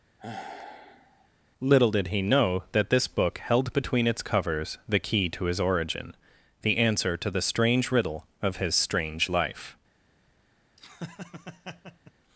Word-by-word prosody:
Little 130 -3 +5
did 100 -4 -1
he 105 0 -1
know 95 -3 +2
that 105 -2 +2
this 125 0 +3
book - - -1
held 125 +2 0
between 125 -4 0
its 115 -1 0
covers 80 -7 -2
the - - +3
key 100 -5 0
to 90 +3 -6
his 90 0 -2
origin, 90 -3 -2 0.5
the 110 - +2
answer 110 -6 +2
to 105 - -4
the 95 0 -2
strange 115 +7 +2
riddle 110 -12 -1
of - - -2
his - - -1
strange 80 +3 +1
life. 85 -4 -3
105 Hz, 125 wpm, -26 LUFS, 90-120 Hz, 0.5 s, Little